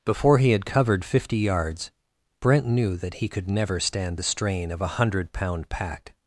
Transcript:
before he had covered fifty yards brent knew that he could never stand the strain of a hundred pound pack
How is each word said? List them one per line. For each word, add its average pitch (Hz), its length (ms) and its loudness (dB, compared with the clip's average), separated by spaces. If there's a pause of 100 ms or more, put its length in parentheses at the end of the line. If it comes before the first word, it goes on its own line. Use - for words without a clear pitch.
before 139 360 4
he 131 100 4
had 104 160 2
covered 113 400 2
fifty - 320 0
yards 87 540 -2 (500)
brent 135 260 4
knew 117 300 2
that 90 200 -6
he 110 120 -2
could 95 220 -4
never 98 300 0
stand 90 360 -4
the 85 80 -6
strain 90 480 -2
of 85 100 -6
a 92 140 -2
hundred 98 380 0
pound 87 380 -4
pack - 440 -8 (120)